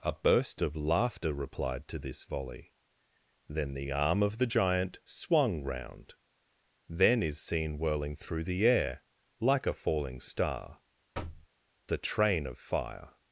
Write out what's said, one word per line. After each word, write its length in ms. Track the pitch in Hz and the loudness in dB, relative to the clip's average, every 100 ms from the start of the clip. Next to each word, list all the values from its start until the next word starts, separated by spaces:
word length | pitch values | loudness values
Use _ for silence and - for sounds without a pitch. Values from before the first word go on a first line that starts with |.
A 100 | 80 | -4
burst 500 | 73 78 104 139 - | 0 4 4 2 -2
of 120 | 82 | -2
laughter 560 | 78 73 85 120 - 80 | 0 2 2 2 -2 -4
replied 560 | 71 67 - 67 64 - | -2 -6 -2 -2 -2 -6
to 100 | 80 | -6
this 240 | 67 62 | -6 -8
volley; 500 | - 73 65 60 - _ _ _ _ _ _ _ - | -6 -4 -4 -10 -16 _ _ _ _ _ _ _ -6
then 280 | 76 71 | -2 -2
the 160 | 67 69 | -2 -2
arm 320 | 69 76 95 | 2 2 4
of 160 | 104 110 | 2 2
the 80 | 123 | 0
giant 540 | 117 95 92 92 - | 2 2 2 -2 -6
swung 580 | - - - 160 127 82 | -12 -12 2 4 4 0
round; 520 | 67 64 58 50 53 - _ _ _ _ _ _ - | -4 -4 -8 -14 -18 -20 _ _ _ _ _ _ -10
then 340 | 82 95 123 | 4 6 6
is 160 | 82 73 | 2 -2
seen 400 | - 82 78 76 | -2 0 0 0
whirling 380 | 78 76 73 73 | 0 0 -2 -6
through 300 | - 82 82 | -4 -4 -2
the 200 | 90 113 | 2 4
air, 380 | 117 67 67 _ _ _ _ | 4 0 -6 _ _ _ _
like 240 | 117 139 90 | 0 2 0
a 80 | |
falling 480 | 80 - 78 69 64 | 0 0 0 -2 -6
star, 580 | - - 85 62 50 - _ _ _ - - - - _ _ _ - | -8 -2 -2 -2 -8 -16 _ _ _ -8 -8 -12 -20 _ _ _ -4
the 100 | 80 | -4
train 480 | - - 107 87 | -2 2 4 2
of 120 | 69 64 | 0 -8
fire. 560 | - 80 58 50 - _ _ | -4 -2 -2 -10 -16 _ _